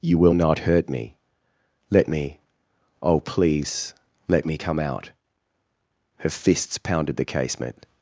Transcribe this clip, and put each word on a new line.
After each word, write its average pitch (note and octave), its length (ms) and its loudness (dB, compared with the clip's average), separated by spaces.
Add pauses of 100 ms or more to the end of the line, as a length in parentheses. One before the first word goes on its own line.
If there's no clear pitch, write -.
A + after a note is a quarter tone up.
"You E2+ 160 2
will E2+ 160 6
not D#2+ 280 2
hurt E2+ 300 2
me? A#1 260 -8 (720)
Let G2 180 4
me D2+ 320 -4 (640)
oh D#2+ 180 2
please - 760 -2 (360)
let E2 160 2
me D#2 120 -4
come D#2+ 220 -6
out!" C#2 320 -6 (1080)
Her E2 120 -6
fists - 480 0
pounded D#2 380 -4
the C2 100 -4
casement. - 640 -8 (140)